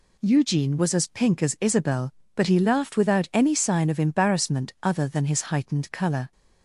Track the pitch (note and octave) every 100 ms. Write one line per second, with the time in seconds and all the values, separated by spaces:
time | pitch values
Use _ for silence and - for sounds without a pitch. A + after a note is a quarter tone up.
0 | _ _ G3+ C4+ C#4 E3 C#3 D3 F3 F3+
1 | - - A#3+ E3+ D3+ - G#3+ A3 D3+ C3
2 | C3 - - - F3+ F3+ G3 C4 C#4 -
3 | G3+ G3 F3 A3 C#4 D4+ - E3+ D#3+ D#3
4 | D#3 E3+ G3 F#3 - C#3 C3 _ F#3 F3
5 | C#3+ D3+ C#3+ D3+ - D3 - D3 - -
6 | F#3 C#3 B2+ _ _ _